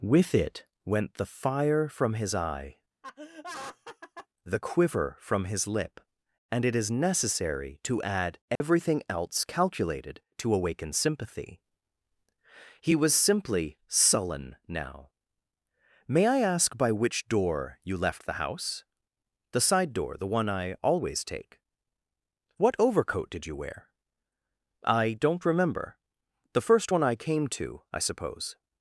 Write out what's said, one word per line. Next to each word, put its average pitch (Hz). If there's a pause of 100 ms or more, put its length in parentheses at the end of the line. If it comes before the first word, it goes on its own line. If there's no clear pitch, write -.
With 139
it - (180)
went 104
the 98
fire 147
from 117
his 110
eye, 76 (1700)
the 87
quiver 107
from 98
his 98
lip, 104 (500)
and 120
it 117
is 110
necessary 92
to 120
add, 92 (120)
everything 160
else 87
calculated 85 (200)
to 113
awaken 85
sympathy. - (1200)
He 160
was 151
simply 104 (100)
sullen 73 (100)
now. 69 (960)
"May 175
I 269
ask 180
by 117
which 110
door 82
you 92
left 87
the 78
house?" - (680)
"The 123
side 185
door 71
the 98
one 107
I 92 (100)
always 139
take." - (1000)
"What 233
overcoat 208
did 82
you 78
wear?" - (920)
"I 113
don't 156
remember. 170 (540)
The -
first 226
one 175
I 123
came 151 (140)
to, 60 (100)
I 85
suppose." - (260)